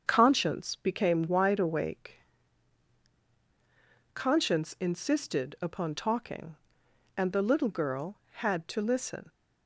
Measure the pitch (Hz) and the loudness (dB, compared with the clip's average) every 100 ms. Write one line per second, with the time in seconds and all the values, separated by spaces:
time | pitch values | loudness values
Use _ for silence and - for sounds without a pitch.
0 | - - 240 277 165 - - - 196 185 | 2 6 6 6 0 -2 -8 -4 -4 0
1 | 185 165 165 180 190 202 170 156 78 - | 2 2 2 2 2 2 0 0 -4 -6
2 | - - _ _ _ _ _ _ _ _ | -16 -20 _ _ _ _ _ _ _ _
3 | _ _ _ _ _ _ _ _ _ _ | _ _ _ _ _ _ _ _ _ _
4 | _ - 262 311 - 165 156 - 180 175 | _ -4 2 2 2 0 -2 -4 -4 -2
5 | - 294 - 151 131 - 170 - 165 151 | 0 0 0 -4 -4 -6 -8 -4 -4 -2
6 | 220 233 - - 165 151 _ _ _ _ | -2 -2 -4 -10 -10 -16 _ _ _ _
7 | _ - 185 196 202 302 247 170 143 131 | _ -2 0 2 2 2 2 0 -2 -2
8 | 165 - _ - 226 180 - - 208 254 | -6 -12 _ -4 -2 -2 -2 -4 0 -2
9 | - - - _ _ _ | -4 -10 -14 _ _ _